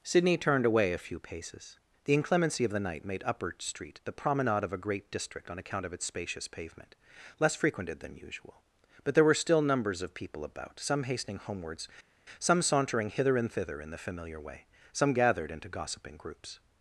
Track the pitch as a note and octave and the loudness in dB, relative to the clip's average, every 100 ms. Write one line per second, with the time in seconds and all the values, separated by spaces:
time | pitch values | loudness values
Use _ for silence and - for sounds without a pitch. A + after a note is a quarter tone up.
0 | - F3+ F3+ E3+ D#3+ C#3 A#2+ A2 F#2+ E2+ | 4 4 4 4 4 4 6 4 4 0
1 | - E2+ - E2 - - - - _ _ | -6 -10 -10 -12 -12 -14 -18 -20 _ _
2 | - C#3+ D3 F3 D#3+ - A#2 G2+ G2 D2+ | 2 2 4 2 2 2 0 0 -2 -6
3 | G2 F#2+ B2 - F2+ - - - D#2 - | -6 -4 -4 -2 -4 -6 -10 -10 -14 -10
4 | - - D3 C#3 B2+ G#2 G2 F#2 G2+ G2+ | -12 -4 0 2 2 2 0 -4 -2 -4
5 | _ G#2 - - - F2+ - G2+ F2+ F2 | _ -8 -6 -10 -10 -12 -6 -6 -6 -6
6 | - F2+ F2 - - - E2 - - - | -8 -6 -8 -8 -10 -10 -12 -12 -20 -20
7 | _ - - - D#3 - D#3+ - F2 D2 | _ -20 -20 2 2 4 2 2 -6 -8
8 | D2 D2 D2+ - - - _ _ _ - | -10 -12 -14 -14 -16 -20 _ _ _ -6
9 | - C#3 D#3 D3+ - D#3+ D3 C3+ G#2 F2+ | 4 8 8 6 4 4 6 2 2 -2
10 | F2+ - F2+ D2+ D2 C2+ B1 - - C#3+ | -6 -8 -10 -8 -8 -8 -12 -8 -2 -2
11 | C3 B2 - G2 - G2 E2 E2 - - | 0 -4 -4 -8 -6 -6 -6 -8 -12 -16
12 | _ _ - - - F3 D#3 C#3+ C3+ A#2+ | _ _ -20 -4 2 4 4 2 2 0
13 | G#2+ - C3+ B2+ A#2 - F2 D2 D#2 E2 | -2 2 4 4 2 -2 -4 -6 -8 -10
14 | - F2 E2 D#2 D2 - _ _ - - | -8 -8 -8 -10 -12 -14 _ _ -12 0
15 | C#3+ B2 A#2+ F#2 D2+ D#2 G2+ F2+ D#2 - | 2 6 4 4 -2 -8 -10 -8 -8 -10
16 | - D2+ D#2 - - - _ _ | -12 -12 -12 -12 -16 -18 _ _